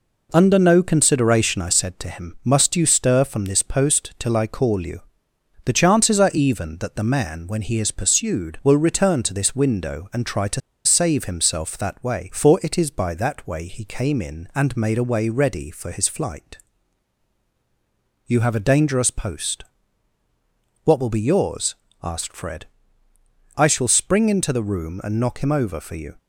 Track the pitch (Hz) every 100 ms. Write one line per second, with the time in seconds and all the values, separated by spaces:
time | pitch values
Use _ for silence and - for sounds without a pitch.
0 | _ _ _ 165 190 190 180 175 180 160
1 | - 135 117 117 107 - 87 - 92 -
2 | 90 - 85 - 120 135 - 175 160 -
3 | 127 127 135 107 98 98 - 135 143 -
4 | - - 123 113 110 - 127 101 82 85
5 | - _ _ _ _ - - - 175 220
6 | 214 202 190 160 139 117 82 82 104 -
7 | 110 139 90 80 87 107 101 113 107 -
8 | 95 - 220 143 82 - 139 147 165 -
9 | 196 147 - 95 95 127 139 104 78 73
10 | 92 120 117 - 101 - _ _ - -
11 | 175 143 - 85 - 82 80 - 98 -
12 | 123 110 101 - 147 170 156 - 156 -
13 | 90 82 123 - - 82 87 - 104 -
14 | 127 143 76 78 90 135 139 120 110 113
15 | 123 117 113 117 139 90 71 - 92 87
16 | - - 143 76 _ - _ _ _ _
17 | _ _ _ _ _ _ _ _ _ _
18 | _ _ _ 120 120 110 101 143 151 131
19 | 123 - 104 73 - - - _ _ _
20 | _ _ _ _ _ _ _ _ - 147
21 | 123 110 113 190 95 - - - _ _
22 | 90 82 - - 85 80 - _ _ _
23 | _ _ _ _ _ - 151 - 123 -
24 | - 196 220 196 160 123 104 95 80 92
25 | 107 110 123 - 139 147 110 80 - 85
26 | 73 -